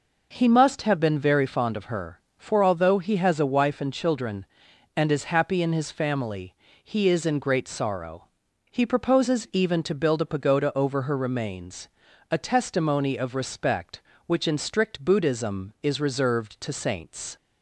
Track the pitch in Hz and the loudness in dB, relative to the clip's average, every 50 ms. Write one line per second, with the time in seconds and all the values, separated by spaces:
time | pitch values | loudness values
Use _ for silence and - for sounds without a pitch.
0 | _ _ _ _ _ _ - - 254 240 233 247 262 269 - - - 220 202 156 | _ _ _ _ _ _ -2 2 4 6 8 8 6 6 4 -2 0 0 2 4
1 | 160 156 156 143 135 147 143 143 135 127 - 143 120 117 107 107 - - 120 101 | 4 2 2 2 4 4 4 4 2 0 0 0 0 0 -2 -6 -6 -6 -6 -6
2 | 87 82 82 _ _ _ _ _ - - 220 208 196 185 180 165 180 185 196 202 | -6 -8 -12 _ _ _ _ _ -6 0 2 4 4 4 4 4 4 4 4 2
3 | 160 190 220 175 180 190 165 143 151 135 135 139 139 147 139 - 143 139 131 - | 0 -2 0 2 2 2 2 2 0 2 4 2 2 2 0 -2 -6 -6 -6 -2
4 | - 170 156 127 127 113 101 98 98 _ _ _ _ _ _ _ _ _ _ 156 | -2 -2 -2 0 -4 -6 -6 -8 -10 _ _ _ _ _ _ _ _ _ _ -2
5 | 151 156 147 139 - - 175 165 160 - 190 180 170 165 165 160 147 - - - | 2 2 0 0 0 0 0 0 2 2 0 -2 0 0 0 -2 -4 -6 -6 -4
6 | 156 147 147 139 127 110 104 95 92 90 _ _ _ _ _ _ _ - - 220 | -2 -2 -2 -2 -4 -4 -6 -8 -10 -14 _ _ _ _ _ _ _ -6 -4 2
7 | 202 185 180 170 151 165 147 143 - 139 131 131 123 - - - 131 107 101 90 | 2 4 2 2 2 0 -2 0 0 0 0 0 -2 -6 -6 -4 -4 -4 -4 -6
8 | 82 80 80 87 - _ _ _ _ _ _ _ _ _ _ - 240 220 247 233 | -8 -12 -14 -16 -18 _ _ _ _ _ _ _ _ _ _ -2 0 0 0 -2
9 | - 240 262 262 254 240 254 233 - _ - 190 185 170 175 165 156 - 160 135 | 2 4 4 4 4 2 0 -2 -2 _ 0 0 2 2 0 -2 -2 -4 -4 -2
10 | 156 156 156 160 160 - - 143 - 143 135 143 143 147 - 139 139 135 139 139 | 0 0 2 0 -2 -4 -4 -2 2 2 2 2 2 0 0 0 -2 0 -2 -4
11 | 127 143 147 131 131 127 127 123 113 104 92 92 87 90 - - - _ _ _ | -2 -2 -4 -2 -2 -2 -2 -4 -4 -4 -6 -10 -12 -14 -16 -16 -18 _ _ _
12 | _ _ _ _ _ _ - - - - 240 254 233 - - 185 160 151 143 143 | _ _ _ _ _ _ -4 -4 -2 0 0 0 0 0 -2 0 0 2 0 0
13 | 139 139 131 104 131 127 120 131 127 - - - - 139 113 90 85 _ - - | 0 -2 -2 -2 -4 -4 -4 -6 -6 -6 -8 -2 0 0 0 0 -4 _ -20 -20
14 | _ _ _ _ _ - 170 165 - 170 156 139 - - - 214 220 _ - - | _ _ _ _ _ -2 -2 0 0 -2 -2 -2 -4 -2 0 0 0 _ -4 -6
15 | 139 170 190 214 170 143 127 113 120 107 98 95 95 98 _ _ - 147 139 131 | 2 2 2 4 4 0 0 0 -4 -4 -4 -6 -8 -10 _ _ -4 -2 -2 0
16 | 147 143 120 120 135 123 120 117 110 107 - _ - - 143 - - 135 104 85 | -2 -2 0 0 0 2 0 0 -4 -6 -14 _ -10 -8 -8 -4 -4 -4 -4 -4
17 | 80 - - - - - - _ _ _ _ _ | -8 -14 -16 -14 -14 -14 -16 _ _ _ _ _